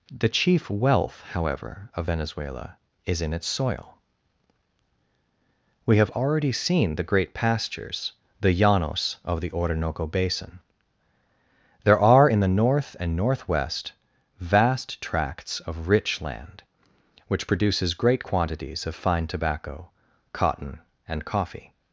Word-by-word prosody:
The 115 - 0
chief 175 +8 +3
wealth, 130 +7 +1
however, 85 - -5
of 85 0 -5
Venezuela 75 -5 -6 0.3
is 90 -2 -2
in 80 -1 -3
its 85 0 -5
soil. 130 -2 -3 1.9
We 110 -2 +5
have 105 0 +5
already 145 +1 0
seen 145 - +1
the - - -2
great 95 -6 +1
pastures, 115 -2 -2 0.3
the 95 - +4
llanos 95 -5 +2
of 85 -2 -3
the 90 -2 -5
Orinoco 80 -1 -3
basin. 90 +1 -3 1.2
There 105 0 +8
are 125 +7 +9
in 110 -5 +3
the 95 -1 +3
north 130 +8 +2
and 85 -2 -3
northwest 125 +8 -1 0.5
vast 105 +8 +2
tracts - - -4
of 80 +1 -9
rich 105 0 +3
land, - - -10 0.6
which - - -2
produces 95 -4 +1
great 120 +5 +2
quantities 80 -2 -3
of 80 - -5
fine 85 -1 -1
tobacco, 80 -1 -5 0.4
cotton, 70 -2 -2 0.3
and 80 -2 -5
coffee. - - -5
95 Hz, 125 wpm, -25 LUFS, 80-115 Hz, 1.9 s, are